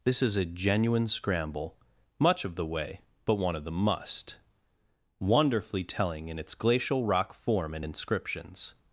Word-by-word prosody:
This 125 +1 +4
is 110 -5 +3
a 95 -2 +2
genuine 105 +7 +2
scramble 80 -8 -2 0.4
much - - +5
of 90 -4 -6
the 85 - -2
way 80 -2 -5 0.2
but 110 - +4
one 90 -4 0
of 75 - -7
the 80 - -7
must 100 +5 -1 0.8
wonderfully 110 -3 +3
telling 85 -4 -3
in 80 -1 -7
its 80 - -7
glacial 125 +2 +2
rock 95 -1 +2
form 90 -9 -1
and 80 0 -6
inscriptions. 80 -1 -4
95 Hz, 155 wpm, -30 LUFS, 80-110 Hz, 0.8 s, much